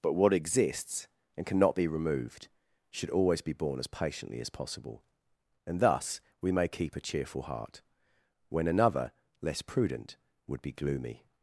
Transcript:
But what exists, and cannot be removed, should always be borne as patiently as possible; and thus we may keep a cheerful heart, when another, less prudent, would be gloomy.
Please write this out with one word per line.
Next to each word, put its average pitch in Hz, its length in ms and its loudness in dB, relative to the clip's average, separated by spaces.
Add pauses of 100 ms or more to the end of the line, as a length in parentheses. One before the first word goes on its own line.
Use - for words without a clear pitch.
But 76 120 2
what 98 200 6
exists, 85 720 0 (300)
and 85 80 -4
cannot 95 300 4
be 87 120 2
removed, 78 640 -2 (400)
should - 200 -6
always 90 320 4
be 78 120 -4
borne 69 260 -2
as 62 80 -6
patiently - 520 -6
as 62 100 -8
possible; - 540 -10 (640)
and 87 140 -4
thus - 420 2 (200)
we 92 100 2
may 87 160 4
keep 82 280 -4
a 80 60 -6
cheerful 67 420 -4
heart, 62 380 -10 (680)
when 82 180 0
another, 82 460 4 (280)
less 78 200 -2
prudent, 76 560 -2 (300)
would 67 140 -6
be 73 120 -8
gloomy. 64 520 -4 (180)